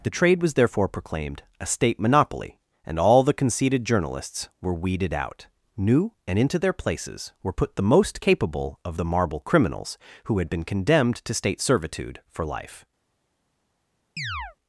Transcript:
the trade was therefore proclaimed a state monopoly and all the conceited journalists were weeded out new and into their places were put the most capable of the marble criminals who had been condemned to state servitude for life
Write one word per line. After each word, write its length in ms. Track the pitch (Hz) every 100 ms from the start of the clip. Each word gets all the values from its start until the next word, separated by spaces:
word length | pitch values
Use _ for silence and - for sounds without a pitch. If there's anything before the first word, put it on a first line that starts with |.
the 60 | 117
trade 320 | - 175 180
was 120 | 170
therefore 340 | 139 120 - 95
proclaimed 560 | - - 80 73 71 _ _
a 60 |
state 340 | - - 123 -
monopoly 600 | 113 147 - 64 50 - _ _
and 140 | - 80
all 240 | 92 127
the 100 | 131
conceited 520 | 139 131 - 135 131
journalists 640 | 110 113 76 65 - - - _
were 120 | 92
weeded 400 | 85 92 92 92
out 340 | 73 65 - - _ _
new 380 | - 98 131 220 _ -
and 100 | 95
into 220 | 135 175
their 140 | 190
places 600 | 185 - 82 - 50 - _
were 120 | 95
put 240 | - - -
the 60 |
most 400 | 98 156 214 -
capable 600 | - 185 85 76 69 67
of 140 | 90 80
the 80 |
marble 360 | 85 87 87 76
criminals 580 | - 170 92 53 - - - -
who 140 | - 101
had 100 | 82
been 160 | 87
condemned 520 | 82 101 95 160 123 113
to 180 | -
state 260 | 113 104 -
servitude 600 | - 120 78 - 62 - _
for 160 | - 80
life 400 | 62 - - _ _ _ _ _ _ _ _ _ _ _ _ _ - 1077 1077 807 _